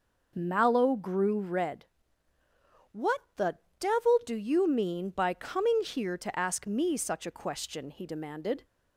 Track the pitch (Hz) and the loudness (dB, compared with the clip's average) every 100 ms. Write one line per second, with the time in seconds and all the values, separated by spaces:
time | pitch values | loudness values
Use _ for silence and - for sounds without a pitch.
0 | _ _ _ 180 175 185 240 240 262 247 | _ _ _ -6 -2 4 4 6 4 2
1 | 185 185 196 214 185 180 165 135 - _ | -2 2 2 2 0 0 -2 -4 -16 _
2 | _ _ _ _ _ _ _ _ _ 208 | _ _ _ _ _ _ _ _ _ -2
3 | 339 554 _ - 185 - _ _ 381 453 | 0 -2 _ -2 -2 -2 _ _ 0 2
4 | 466 480 466 226 208 320 381 254 185 175 | 4 4 2 -6 0 2 4 2 0 -2
5 | 190 185 180 180 - 370 440 453 370 277 | -4 0 -2 -2 -6 0 2 2 0 -4
6 | 196 180 214 - 185 - 208 214 349 277 | -4 -4 -6 -4 -2 -4 -4 0 0 0
7 | - 165 170 - 175 147 - 160 139 - | -2 -4 -6 -8 -8 -8 -8 -10 -10 -12
8 | 175 156 156 151 170 285 _ _ _ | -10 -8 -8 -6 -4 -6 _ _ _